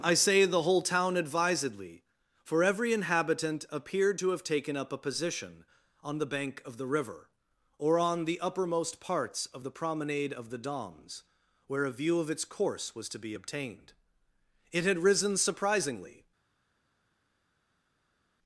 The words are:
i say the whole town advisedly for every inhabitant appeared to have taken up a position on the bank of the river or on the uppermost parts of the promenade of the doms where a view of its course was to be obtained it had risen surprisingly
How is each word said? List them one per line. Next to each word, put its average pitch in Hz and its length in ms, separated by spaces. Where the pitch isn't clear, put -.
i 170 120
say 196 300
the 175 180
whole 180 180
town 185 340
advisedly 139 840
for 160 200
every 208 280
inhabitant 160 760
appeared 190 500
to 180 100
have 180 140
taken 147 340
up 135 160
a 131 40
position 127 680
on 151 180
the 151 60
bank 139 380
of 120 140
the 131 80
river 123 440
or 160 220
on 170 240
the 165 160
uppermost 175 600
parts 151 460
of 131 180
the 131 80
promenade 147 600
of 120 200
the 123 60
doms 117 680
where 139 180
a 135 60
view 156 300
of 156 100
its - 160
course - 480
was 110 160
to 113 100
be 110 140
obtained 107 600
it 170 140
had 185 140
risen 190 400
surprisingly 170 880